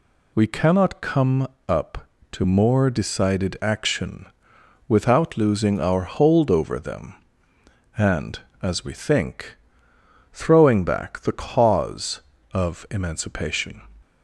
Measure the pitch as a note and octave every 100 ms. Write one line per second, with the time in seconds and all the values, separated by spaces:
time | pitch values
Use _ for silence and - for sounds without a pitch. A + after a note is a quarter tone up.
0 | _ _ _ - A2 - D#3 F#3+ F#3 -
1 | - C#3 C3 C3 C3 _ - E2 - -
2 | - _ _ - F#2 F#2+ A2 C3 C3+ A#2+
3 | G2+ - F#2+ G2 F#2+ - G#2+ A2 - -
4 | F2 - - _ _ _ _ _ - G#2+
5 | B2 B2+ E3 - G#2+ G#2 G#2+ G2+ E2 F#2
6 | F#2 - D3 E3 C#3+ E2+ D2 B1 - -
7 | - - _ _ _ _ _ _ _ -
8 | G2+ E2+ A1+ - _ _ G2 F2 C#2+ -
9 | - D3 C2+ - - - _ _ _ _
10 | _ _ _ - - D#3+ D3 G#2+ E2+ G#1+
11 | - - - - - - A#2 F#2 A#1 -
12 | - - _ _ _ G2 F2 E2 - G#2+
13 | F2 D#2 - - D#2 - - - - -
14 | _ _